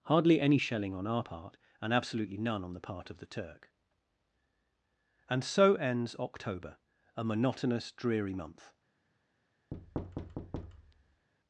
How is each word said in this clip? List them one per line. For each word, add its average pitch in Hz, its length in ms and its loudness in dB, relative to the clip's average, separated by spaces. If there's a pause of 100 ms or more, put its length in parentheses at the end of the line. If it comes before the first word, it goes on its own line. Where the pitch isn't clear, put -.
Hardly 160 380 6
any 143 180 6
shelling 104 360 -2
on 95 140 -4
our 117 160 0
part, 87 360 -12 (240)
and 110 120 -2
absolutely 110 440 0
none 107 260 -2
on 90 120 -8
the 90 60 -10
part 90 300 -10
of 87 80 -14
the 104 80 -16
Turk. - 460 -12 (1600)
And 131 140 0
so 196 340 6
ends 120 400 -2
October, 95 600 -8 (400)
a 117 80 -4
monotonous, 117 680 0
dreary 107 420 0
month. 80 400 -12 (2750)